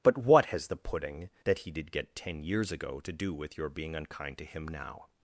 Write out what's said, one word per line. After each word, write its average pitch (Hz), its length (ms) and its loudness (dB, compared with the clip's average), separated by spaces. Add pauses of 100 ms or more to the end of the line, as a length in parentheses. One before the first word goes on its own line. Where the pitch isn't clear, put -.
"But 127 140 8
what 135 300 8
has 82 200 -4
the 90 80 -4
pudding 76 540 -6 (140)
that 98 160 4
he - 120 -10
did 78 200 -6
get - 240 -4
ten 78 280 -8
years 98 280 0
ago 69 320 -6
to 90 80 -6
do 92 220 -4
with 76 240 -8
your 78 120 -4
being 80 260 -6
unkind 76 420 -8
to 76 80 -10
him 78 200 -10
now?" 73 400 -10 (180)